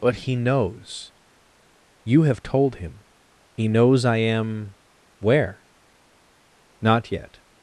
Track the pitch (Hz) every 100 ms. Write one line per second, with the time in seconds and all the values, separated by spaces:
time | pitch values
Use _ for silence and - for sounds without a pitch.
0 | 120 110 - 127 120 139 98 - - -
1 | - _ _ _ _ _ _ _ _ _
2 | 110 139 156 117 - 131 139 117 85 -
3 | _ _ _ _ _ - 110 110 123 131
4 | 120 113 113 113 110 110 104 - _ _
5 | _ _ 101 147 95 98 _ _ _ _
6 | _ _ _ _ _ _ _ _ 110 117
7 | - 87 - - _ _